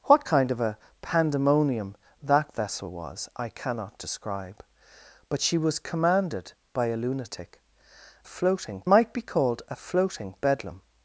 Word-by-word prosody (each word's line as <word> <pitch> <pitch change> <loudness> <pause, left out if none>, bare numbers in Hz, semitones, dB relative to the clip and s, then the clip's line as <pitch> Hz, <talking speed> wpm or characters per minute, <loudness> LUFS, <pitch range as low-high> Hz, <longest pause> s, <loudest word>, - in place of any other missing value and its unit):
What 290 +1 +8
kind 135 -5 +3
of 125 -1 -2
a 110 -2 -1 0.2
pandemonium 140 -9 +2 0.3
that 145 +1 +3
vessel 100 -3 -4
was 85 -1 -8
I - - -5
cannot - - -6
describe, 100 -1 -7 0.6
but - - -3
she 170 - +4
was 160 -1 +1
commanded 175 +2 0 0.2
by 120 -2 +1
a 115 - -1
lunatic, 120 -6 -6 0.6
floating 180 - -2
might 220 +3 +7
be 245 - -4
called 125 - 0
a 140 - -8
floating 180 - -2
Bedlam. 140 -9 -1
140 Hz, 135 wpm, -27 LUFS, 110-165 Hz, 0.6 s, What